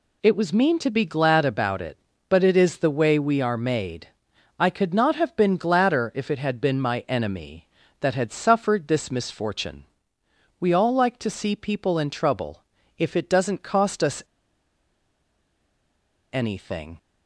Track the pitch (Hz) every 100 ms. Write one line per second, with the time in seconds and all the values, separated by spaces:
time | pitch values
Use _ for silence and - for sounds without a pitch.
0 | _ _ 214 196 190 202 285 339 269 220
1 | 185 156 160 160 143 107 104 95 82 -
2 | _ _ _ 190 185 185 180 - 165 143
3 | 156 151 143 143 123 120 123 120 95 82
4 | - _ _ _ _ - 180 - 190 190
5 | 269 311 330 - 202 185 170 175 190 143
6 | 117 135 135 139 139 123 143 135 127 120
7 | - 127 110 92 73 80 _ _ _ _
8 | 143 127 117 - - 226 - 208 147 156
9 | - 127 - - 107 98 80 69 - _
10 | _ _ _ _ _ _ 180 175 233 262
11 | 247 _ 226 - 208 208 - 208 190 170
12 | 147 - 151 113 76 - _ _ _ _
13 | 165 180 - 185 190 190 - 196 202 -
14 | 151 - - _ _ _ _ _ _ _
15 | _ _ _ _ _ _ _ _ _ _
16 | _ _ _ 135 113 95 - 87 78 82
17 | _ _